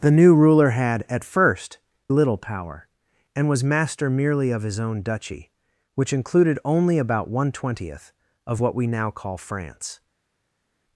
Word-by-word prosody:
The 150 Hz, +1 st, +5 dB
new 175 Hz, +1 st, +10 dB
ruler 155 Hz, -2 st, +6 dB
had, 115 Hz, -3 st, -2 dB
at 125 Hz, -1 st, -4 dB
first, -, -, 0 dB, 0.3 s
little 135 Hz, -6 st, +2 dB
power, 90 Hz, -7 st, -12 dB, 0.5 s
and 145 Hz, +1 st, 0 dB
was 140 Hz, -4 st, 0 dB
master 145 Hz, 0 st, -1 dB
merely 140 Hz, 0 st, 0 dB
of 115 Hz, -3 st, -4 dB
his 105 Hz, 0 st, -6 dB
own 110 Hz, -3 st, -5 dB
duchy, 110 Hz, -2 st, -9 dB, 0.4 s
which 135 Hz, 0 st, -2 dB
included 155 Hz, +3 st, +2 dB
only 170 Hz, +3 st, +1 dB
about 115 Hz, -7 st, -2 dB
one 135 Hz, +4 st, -2 dB
twentieth 100 Hz, -, -9 dB, 0.4 s
of 120 Hz, 0 st, -4 dB
what 125 Hz, -1 st, 0 dB
we 125 Hz, -1 st, -2 dB
now 110 Hz, -2 st, -3 dB
call 95 Hz, -2 st, -10 dB
France. 90 Hz, -4 st, -11 dB
125 Hz, 155 wpm, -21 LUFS, 110-145 Hz, 0.5 s, new